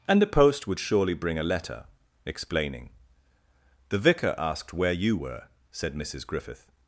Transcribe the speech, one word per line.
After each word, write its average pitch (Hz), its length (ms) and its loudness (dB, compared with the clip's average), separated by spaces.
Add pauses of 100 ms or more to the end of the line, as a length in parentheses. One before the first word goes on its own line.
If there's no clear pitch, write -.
And 202 140 6
the 202 60 4
post 143 400 6
would 95 120 -2
surely 98 340 2
bring 82 240 -2
a 80 120 -2
letter, 78 360 -6 (400)
explaining. 71 640 -6 (1000)
'The 101 80 -2
vicar 123 400 2
asked 78 340 -6
where 90 220 0
you 98 240 0
were,' 65 320 -8 (240)
said 73 260 -8
Missus 73 280 -10
Griffith. - 420 -10 (220)